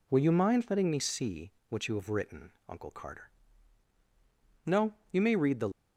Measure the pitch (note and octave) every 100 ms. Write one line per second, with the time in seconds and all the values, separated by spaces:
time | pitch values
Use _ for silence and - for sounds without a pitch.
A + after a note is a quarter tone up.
0 | _ C3+ D#3 E3+ G3 B3 A#3 G3+ F#3 D3
1 | - - B2 E2 E2+ _ _ G#2+ - G#2+
2 | G2 G#2 - D2+ E2 _ - F2 D2+ -
3 | C#2+ - - _ _ _ _ _ _ _
4 | _ _ _ _ _ _ D#3+ G3 G#3+ -
5 | _ F#3 A3 G#3+ C#3+ B2+ G#2+ - _